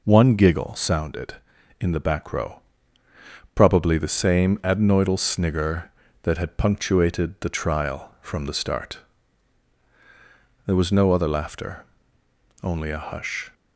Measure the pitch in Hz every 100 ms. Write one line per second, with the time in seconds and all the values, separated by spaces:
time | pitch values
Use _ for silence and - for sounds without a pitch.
0 | - 107 127 104 95 80 - - - 80
1 | 78 64 64 - _ _ _ _ 90 78
2 | 80 76 - 69 53 - _ _ _ _
3 | _ - - - - - 98 92 82 80
4 | 85 - 98 90 92 101 92 95 104 98
5 | 95 92 - - 85 78 78 82 - _
6 | _ _ - 82 87 - 104 101 - 92
7 | 85 87 85 - 107 - 87 76 73 69
8 | - _ - 87 71 71 - 64 - -
9 | _ _ _ _ _ _ _ _ _ _
10 | _ - - _ _ _ - 92 87 101
11 | 98 90 80 76 76 - - - - _
12 | _ _ _ _ _ _ 92 82 78 78
13 | - - - - - _ _